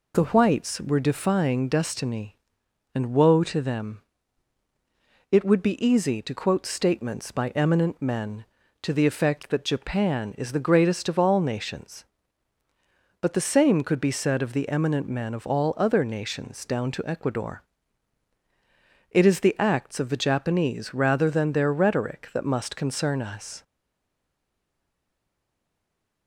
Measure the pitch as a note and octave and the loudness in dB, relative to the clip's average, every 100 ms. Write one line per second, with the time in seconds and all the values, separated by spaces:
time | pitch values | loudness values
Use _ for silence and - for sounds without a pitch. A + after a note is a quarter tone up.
0 | _ - D#3 A3 A#3 D3 - - C#3+ C#3+ | _ -2 2 4 4 2 -4 -10 -2 0
1 | C#3 C3+ F#3 G3 D3 B2+ C3 D3+ D#3+ - | 0 -2 -2 0 0 0 0 -2 -2 -6
2 | B2+ A2+ G#2 _ _ _ _ _ _ C3+ | -6 -6 -10 _ _ _ _ _ _ -4
3 | B2 B2+ D#3 D#3+ E3+ D#3+ C3 A#2 G#2+ G#2+ | 0 4 6 6 2 -2 -4 -4 -6 -12
4 | _ _ _ _ _ _ _ _ _ _ | _ _ _ _ _ _ _ _ _ _
5 | _ _ _ G3 G3 G3+ G3+ - A#3+ A#3+ | _ _ _ 2 4 2 2 0 2 4
6 | D3+ A2 - C3 F#3+ F#3 - - F3+ F3 | 2 -4 -6 -4 0 0 -2 0 0 0
7 | A#2+ A2+ - - B2 - D3+ E3+ E3+ - | -4 -8 -6 -4 -2 2 2 4 2 -2
8 | C3+ A#2 G#2+ G#2+ - _ _ _ - D3 | -4 -2 -4 -10 -16 _ _ _ -4 2
9 | D3 - D3+ D3 - C#3 - C#3 - F#3+ | 2 2 0 0 -4 -4 -2 -4 -2 0
10 | G3+ C3 G#2+ - B2 C#3+ C#3 E3 E3+ F3 | 0 0 -4 -8 -6 -4 2 4 4 0
11 | - E3+ F3+ G3 D#3 G#2+ - D#2+ - - | -2 2 2 2 0 -4 -8 -12 -14 -20
12 | _ _ _ _ _ _ _ _ _ _ | _ _ _ _ _ _ _ _ _ _
13 | _ _ F3 F#3+ - C#4 D4+ F3 C#3 C#3+ | _ _ -2 -2 2 4 4 4 0 -2
14 | C#3 - D3 C3+ B2+ C3+ - D3 D#3+ C#3+ | -2 -2 -2 -2 -2 -4 -2 -2 0 -2
15 | - B2 A2+ A2+ - C#3 D3+ - G#3+ A3+ | -2 -6 -6 -8 -4 -2 -2 0 2 2
16 | A#2+ A2 G2+ - - - - B2 B2+ - | 0 -4 -8 -10 -12 -14 -6 -4 -2 -4
17 | - E3 C3+ A2+ - - _ _ _ _ | -6 -4 -4 -4 -8 -12 _ _ _ _
18 | _ _ _ _ _ _ _ _ _ _ | _ _ _ _ _ _ _ _ _ _
19 | _ F3+ F#3 E3+ F#3+ - G#3+ C#3 - - | _ 6 6 6 2 2 0 0 -4 -8
20 | B2+ C3+ C#3+ C#3 - F3 D3 A#2 A#2 B2+ | -4 -2 0 0 0 0 0 -4 -8 0
21 | C3+ C3+ D#3+ D#3 D3+ D3 C#3+ D3 G3 D#3+ | 2 2 2 2 0 2 0 2 2 2
22 | G#2+ - - - - B2+ - - C#3+ - | -4 -10 -8 -6 -2 -4 -4 -6 -6 -2
23 | D3+ C#3 A2 G#2 - - _ _ _ _ | -2 -2 -6 -10 -14 -18 _ _ _ _
24 | _ _ _ _ _ _ _ _ _ _ | _ _ _ _ _ _ _ _ _ _
25 | _ _ _ _ _ _ _ _ _ _ | _ _ _ _ _ _ _ _ _ _
26 | _ _ | _ _